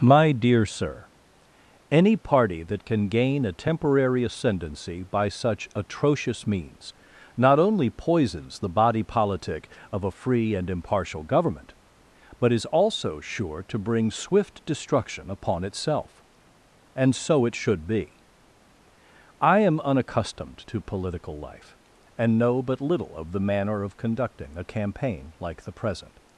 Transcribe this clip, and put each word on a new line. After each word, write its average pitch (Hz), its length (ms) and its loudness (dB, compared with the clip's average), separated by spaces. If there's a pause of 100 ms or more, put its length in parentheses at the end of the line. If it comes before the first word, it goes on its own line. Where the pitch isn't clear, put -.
My 151 280 8
dear 117 340 4
sir, - 440 -8 (800)
any 190 260 6
party 101 460 2
that 98 220 -6
can 104 220 0
gain 127 380 0
a 92 80 -4
temporary 135 720 0
ascendancy 90 800 -4
by 101 260 -2
such - 460 -4
atrocious 131 720 -2
means, 90 480 -6 (420)
not 135 220 6
only 175 320 2
poisons 151 680 -2
the 101 120 -4
body 110 340 2
politic 98 680 -2 (200)
of 95 120 -4
a 98 60 -2
free 113 460 0
and 92 160 -4
impartial 90 500 -4
government, 123 540 -2 (640)
but 120 120 4
is 117 140 2
also 156 540 0
sure 80 420 -8
to - 160 -8
bring 110 320 0
swift - 560 -2
destruction - 640 -4
upon 92 340 -4
itself. - 600 -6 (720)
And 131 200 4
so 143 300 2
it 117 80 0
should 90 320 -2
be. 104 400 -4 (1120)
I 165 200 6
am 175 220 4
unaccustomed 120 840 -2
to 107 140 -6
political 87 600 -8
life, - 360 -18 (400)
and 113 220 2
know 123 240 2
but 127 180 -4
little 139 360 -4
of 82 160 -10
the 98 80 -2
manner 101 420 0
of 101 140 -8
conducting 110 600 -6
a 90 60 -10
campaign 98 800 -6
like 85 220 -10
the 104 100 -14
present. - 480 -8 (180)